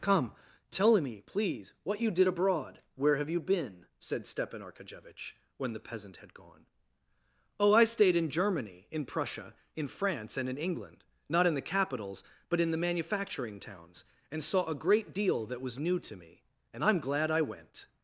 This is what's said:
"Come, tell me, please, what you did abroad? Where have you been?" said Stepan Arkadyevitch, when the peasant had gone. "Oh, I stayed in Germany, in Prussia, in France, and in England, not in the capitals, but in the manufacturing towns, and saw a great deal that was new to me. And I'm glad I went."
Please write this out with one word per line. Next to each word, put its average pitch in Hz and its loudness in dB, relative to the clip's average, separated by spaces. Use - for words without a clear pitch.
"Come, 170 4
tell 214 6
me, 120 -4
please, 160 -2
what 208 -2
you 226 2
did 180 4
abroad? 165 0
Where 143 4
have 147 -2
you 170 -2
been?" 135 -2
said 123 -4
Stepan 110 -6
Arkadyevitch, 95 -14
when 123 -4
the 107 -10
peasant 101 -10
had 95 -18
gone. 85 -20
"Oh, 208 6
I 226 10
stayed 196 6
in 165 2
Germany, 131 -2
in 156 -4
Prussia, 104 -6
in 151 -4
France, 139 -4
and 127 -2
in 127 -4
England, 139 -6
not 175 4
in 165 4
the 139 -4
capitals, 123 -2
but 165 2
in 165 2
the 160 -2
manufacturing 170 -4
towns, 87 -14
and 156 -4
saw 180 2
a 151 -4
great 196 2
deal 165 2
that 120 -6
was 127 -6
new 175 0
to - -10
me. 87 -20
And 120 -6
I'm 185 4
glad 143 0
I 160 2
went." 101 -6